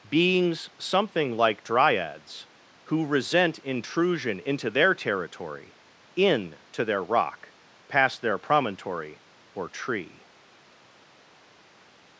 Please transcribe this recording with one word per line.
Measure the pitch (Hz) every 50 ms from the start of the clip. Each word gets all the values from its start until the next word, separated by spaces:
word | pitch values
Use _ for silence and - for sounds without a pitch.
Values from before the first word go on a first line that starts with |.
| _
Beings | - 139 160 175 185 185 185 180 175 165 151 - - - -
something | - - - 185 214 208 - 170 151 131 117
like | 110 117 113 107 - _
dryads, | - 117 123 143 151 123 95 82 78 73 80 - - - - - - _ - - - - - -
who | - 156 160 160
resent | 139 147 139 110 - 156 175 185 165 - -
intrusion | - 139 131 120 104 - - 165 170 180 175 151 123 120 101 92
into | - 139 139 135 - 120
their | 104 131 160 190 180
territory, | - - 123 104 95 85 76 - - 90 78 73 69 73 - - - _ _ _ _ _ _ _
in | 180 190 202 156 117 95 82 78 - - -
to | - - 120
their | 107 104 98 92
rock, | 82 113 117 87 71 - - - - - _ _ - - _ _
past | - - 139 135 123 - -
their | - 113 101
promontory, | 92 - - 147 151 131 107 95 - - 101 90 82 78 78 76 - _ _ - _ _ _ _
or | 101 87
tree. | 80 - - - - 120 101 80 - - - - - _ _ _ _ _ - _ _ - _ _ _ _ _ _ _ _ _ _ _ _ _ _ _ - _ _ _ _ _ _ _ _ _ _ _ _